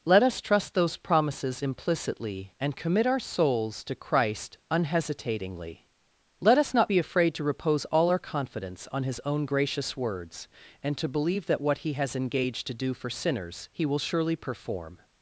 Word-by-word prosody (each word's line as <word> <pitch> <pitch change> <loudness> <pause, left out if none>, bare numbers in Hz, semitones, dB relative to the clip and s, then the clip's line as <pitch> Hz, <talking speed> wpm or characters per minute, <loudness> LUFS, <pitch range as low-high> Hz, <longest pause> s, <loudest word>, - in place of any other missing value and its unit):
Let 190 +6 +9
us 255 -2 +3
trust 205 -1 +2
those 175 -3 +2
promises 145 -6 +1
implicitly, 115 - -3
and 140 +1 -1
commit 180 - +2
our 260 +1 +3
souls 125 - 0
to - - -5
Christ 105 -1 0
unhesitatingly. 115 - -2 0.5
Let 225 +7 +7
us 295 -2 +3
not 230 -3 +5
be 195 -3 +4
afraid 170 -1 +2
to 155 - -4
repose 150 +1 +1
all 160 +2 +4
our 180 +1 +3
confidence 120 - -6
on 135 0 -1
His 130 -2 -4
own 145 +1 0
gracious 140 0 0
words, 95 -10 -5 0.3
and 145 0 -2
to 160 - -2
believe 165 +7 -1
that - - +2
what 145 0 +1
He 155 - -3
has 140 -2 -2
engaged 130 -1 -1
to 130 - -4
do 130 +2 -2
for 125 - -8
sinners, 115 - -4
He 160 -3 -1
will 145 +1 +1
surely 165 +2 0
perform. 90 - -8
145 Hz, 175 wpm, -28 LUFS, 125-165 Hz, 0.5 s, Let